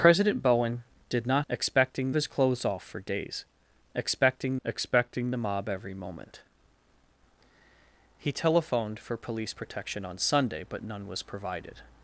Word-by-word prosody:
President 200 +5 +8
Bowen 120 -1 +4 0.3
did 120 -1 0
not 140 +3 +4
expecting 130 0 +3
his 150 -1 +2
clothes 130 -2 +2
off - - -1
for - - -10
days, - - -4 0.5
expecting 130 0 +3
expecting 125 0 +1
the 125 - -1
mob 100 -3 -2
every 95 -1 -5
moment. 90 -3 -11 1.8
He 145 - -2
telephoned 140 -9 +2
for 115 +1 -6
police 110 -1 -5
protection 100 -2 -7
on 90 0 -10
Sunday, 135 +3 +3
but - - -7
none 105 -2 -8
was 95 0 -5
provided. 100 0 -8
120 Hz, 135 wpm, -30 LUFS, 105-130 Hz, 1.8 s, President